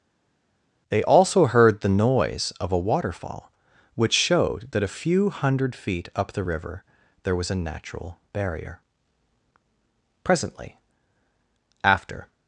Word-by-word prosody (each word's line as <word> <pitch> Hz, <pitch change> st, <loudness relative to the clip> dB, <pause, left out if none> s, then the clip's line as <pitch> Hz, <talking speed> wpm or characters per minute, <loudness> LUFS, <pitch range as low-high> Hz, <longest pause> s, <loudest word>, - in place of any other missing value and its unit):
They -, -, +1 dB
also 185 Hz, -2 st, +6 dB
heard 115 Hz, -3 st, +5 dB
the 100 Hz, -, -1 dB
noise 115 Hz, +6 st, +1 dB
of -, -, -5 dB
a 90 Hz, -, +1 dB
waterfall, 85 Hz, -, -4 dB, 0.4 s
which 115 Hz, -1 st, 0 dB
showed 140 Hz, -8 st, +2 dB
that 105 Hz, -2 st, -2 dB
a 100 Hz, -, -5 dB
few 185 Hz, +5 st, +1 dB
hundred 135 Hz, -6 st, -2 dB
feet 95 Hz, -2 st, -6 dB
up 100 Hz, -1 st, -4 dB
the 100 Hz, -, -4 dB
river 85 Hz, -4 st, -7 dB, 0.4 s
there 95 Hz, -2 st, -1 dB
was 90 Hz, +1 st, -4 dB
a 100 Hz, -, -3 dB
natural 85 Hz, 0 st, -10 dB
barrier. 95 Hz, -6 st, -7 dB, 1.4 s
Presently, -, -, -2 dB, 1.1 s
after -, -, +1 dB
105 Hz, 120 wpm, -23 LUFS, 95-135 Hz, 1.4 s, also